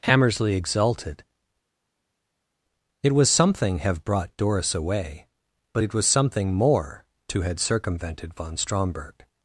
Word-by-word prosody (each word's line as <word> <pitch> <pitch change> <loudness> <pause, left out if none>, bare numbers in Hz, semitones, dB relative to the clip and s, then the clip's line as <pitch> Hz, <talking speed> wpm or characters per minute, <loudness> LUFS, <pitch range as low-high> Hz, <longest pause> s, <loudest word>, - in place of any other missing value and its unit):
Hammersley 115 -5 +4
exulted. 100 -3 -2 1.8
It 140 0 +3
was 140 -2 +6
something 165 - +3
have 85 -5 -3
brought 100 -1 -3
Doris 105 -5 0
away, 85 -2 -5 0.4
but 110 -1 0
it 110 0 -3
was 110 -2 +1
something 110 -7 +3
more 130 +7 +1 0.2
to 100 - -2
had 85 -2 -5
circumvented 85 -6 -3
von 80 -2 -10
Stromberg. 90 -5 -4
100 Hz, 120 wpm, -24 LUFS, 85-115 Hz, 1.8 s, was